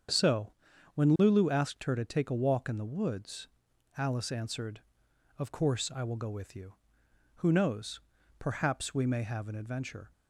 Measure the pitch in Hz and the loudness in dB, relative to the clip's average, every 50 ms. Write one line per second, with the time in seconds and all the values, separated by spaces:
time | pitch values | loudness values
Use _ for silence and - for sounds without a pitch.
0 | _ - - - - 165 120 107 104 - _ _ _ _ _ - - - _ - | _ -2 0 4 4 4 4 4 -2 -6 _ _ _ _ _ -20 -20 -10 _ 4
1 | 147 147 151 160 196 214 208 208 190 151 139 143 143 - - _ - - 131 117 | 6 6 6 8 6 6 6 6 4 4 2 0 0 -2 -6 _ -4 -2 -2 -2
2 | 113 _ - 151 139 - 131 117 123 135 135 123 - - 113 107 107 107 135 190 | -2 _ -2 -2 -2 0 -2 0 2 2 2 2 0 -4 -4 -4 -4 -6 -4 -2
3 | 220 160 107 95 104 - - - - _ _ _ _ _ _ _ _ _ _ - | -2 -2 -2 -4 -8 -12 -14 -16 -16 _ _ _ _ _ _ _ _ _ _ -4
4 | 139 139 123 120 113 - 135 117 113 117 - - 117 110 107 - _ _ _ _ | -4 -2 -2 -2 -4 -4 -4 -6 -6 -6 -6 -6 -6 -8 -10 -12 _ _ _ _
5 | _ _ _ _ _ _ _ - 143 - - - 160 147 127 110 - - - 131 | _ _ _ _ _ _ _ -10 -10 -8 -2 0 2 2 2 2 -2 -6 -6 -6
6 | 127 117 117 113 117 110 104 101 98 - - 95 92 95 - _ _ _ _ _ | -6 -4 -4 -4 -6 -6 -6 -8 -10 -10 -14 -14 -14 -14 -18 _ _ _ _ _
7 | _ _ _ _ _ _ _ - - 170 160 185 202 156 107 104 107 - - - | _ _ _ _ _ _ _ 0 2 4 4 4 4 2 0 -4 -8 -12 -14 -16
8 | _ _ _ _ _ _ _ _ - 139 - - - 147 127 - - - - 139 | _ _ _ _ _ _ _ _ -4 -4 -2 0 0 0 0 -2 -6 -4 0 0
9 | 127 127 123 117 117 104 117 110 104 107 107 107 107 113 127 127 131 - - 101 | 2 2 0 0 -2 -4 -6 -6 -6 -6 -8 -8 -8 -6 -6 -6 -6 -8 -10 -12
10 | 98 - _ _ _ | -14 -16 _ _ _